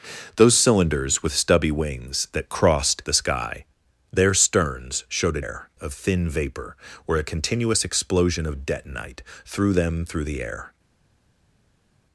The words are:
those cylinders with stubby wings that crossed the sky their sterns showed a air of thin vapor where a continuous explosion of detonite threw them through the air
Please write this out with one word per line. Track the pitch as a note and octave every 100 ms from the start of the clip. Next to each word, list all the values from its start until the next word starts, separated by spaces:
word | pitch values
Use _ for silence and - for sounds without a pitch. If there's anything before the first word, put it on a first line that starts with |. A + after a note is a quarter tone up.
| - - -
those | - A#2 -
cylinders | B2+ G#2 E2+ D2 C2+ -
with | D#2+
stubby | - - E2+ E2
wings | D2+ D2+ B1+ B1 C#2 -
that | D#2 -
crossed | - F#2 D2 C#2+ - -
the |
sky | D2+ - B1+ A1+ - - _ _ _ _
their | - F#2+
sterns | F#2 - G2 D2+ B1 B1 - -
showed | - F2 D2
a |
air | G#1 A1 - _
of | D#2
thin | C#2 - F2+ E2+
vapor | D2+ C#2+ - A1+ - - - -
where | D#2+
a | D2+
continuous | E2 - A#2 A#2 G#2+
explosion | - - - F#2 F2+ E2+
of | D#2 C#2+ C#2+
detonite | D2 - B1 A#1 - - -
threw | - - G2+
them | F2+ E2+ E2
through | E2+ E2+
the | D2+ C#2
air | A#1 G#1+ - _ _ _ _ _ _ _ _ _ _ _ _ _ _